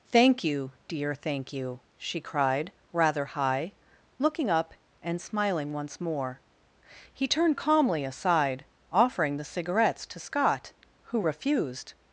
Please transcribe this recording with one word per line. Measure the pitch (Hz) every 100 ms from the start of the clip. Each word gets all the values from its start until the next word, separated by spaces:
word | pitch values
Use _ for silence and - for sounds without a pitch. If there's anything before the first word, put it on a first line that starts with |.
| _
"Thank | 233 254 254
you, | 165 143 135 _ -
dear | 156 147
thank | 143 160 143 131
you," | 135 127 123 _
she | _ - 170
cried, | - 151 135 135 170 _ _
rather | 170 160 147
high, | 139 151 135 131 175 _ _ _ _ _
looking | 294 302 247
up | 160 165 - _ _
and | 170 170
smiling | - 208 208 170 147
once | 147 147 -
more. | 170 151 131 127 _ _ _ _ _ - -
He | - 269
turned | 302 330 285
calmly | 302 311 262 160
aside, | 135 - 185 165 143 131 - _ _
offering | 175 247 - 147 143
the |
cigarettes | 147 - 165 196 214 - -
to | 170
Scott, | - 285 247 131 - _ _ _
who | - 233
refused. | 165 147 269 294 143 127 - - _